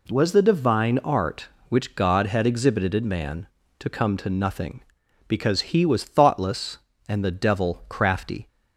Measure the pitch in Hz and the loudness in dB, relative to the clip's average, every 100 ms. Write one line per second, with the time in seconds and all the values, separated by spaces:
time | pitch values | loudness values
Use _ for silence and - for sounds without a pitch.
0 | - 117 170 202 202 185 127 110 113 123 | -2 0 4 4 4 2 2 2 2 0
1 | 151 139 80 - - _ _ 123 - - | 0 0 -2 -6 -16 _ _ -2 -2 -2
2 | 92 95 101 113 113 120 135 107 92 104 | 2 2 2 0 0 2 0 2 -2 -2
3 | 113 87 76 80 101 _ _ _ - - | -2 -4 -4 -8 -12 _ _ _ -10 -2
4 | 110 98 101 95 95 - 87 - _ _ | -2 -2 -2 -2 -2 -4 -10 -10 _ _
5 | _ _ _ 110 113 98 - 170 175 113 | _ _ _ -2 0 -2 0 0 2 0
6 | - - 143 - 92 101 - - _ _ | 0 4 4 4 -4 -4 -8 -14 _ _
7 | - 104 98 90 110 98 87 85 - - | -6 -2 -2 0 0 2 -2 -4 -12 0
8 | 98 92 - - - _ _ | 0 0 -6 -12 -12 _ _